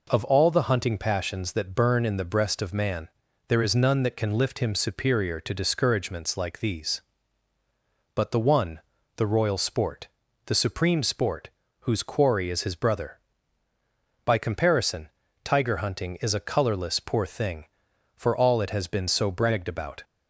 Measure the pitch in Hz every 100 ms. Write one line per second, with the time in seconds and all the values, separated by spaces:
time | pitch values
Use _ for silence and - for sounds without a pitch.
0 | _ 117 - 139 165 165 131 127 123 107
1 | 110 101 - 95 90 113 95 95 120 120
2 | 117 98 90 107 104 - 95 104 104 85
3 | - _ _ _ _ 117 117 117 131 139
4 | 127 - 107 107 131 - 117 101 - -
5 | 135 120 92 82 - 95 95 - 127 107
6 | - 87 82 - 87 - 110 82 78 -
7 | _ _ _ _ _ _ _ _ _ _
8 | _ - 104 120 117 147 90 80 _ _
9 | _ - 107 110 110 95 - - 92 71
10 | - _ _ _ - 120 117 - 170 170
11 | 123 - 117 80 - _ _ _ - 110
12 | - - 139 104 90 87 - 87 117 98
13 | 76 - _ _ _ _ _ _ _ _
14 | _ _ - 117 - 104 175 151 - 85
15 | 78 _ _ _ - 143 120 95 101 92
16 | 92 92 117 101 - - 127 98 87 -
17 | - 113 95 - 104 80 - _ _ _
18 | _ _ 120 113 127 120 101 104 90 101
19 | 87 - 104 90 117 110 90 85 73 -
20 | - _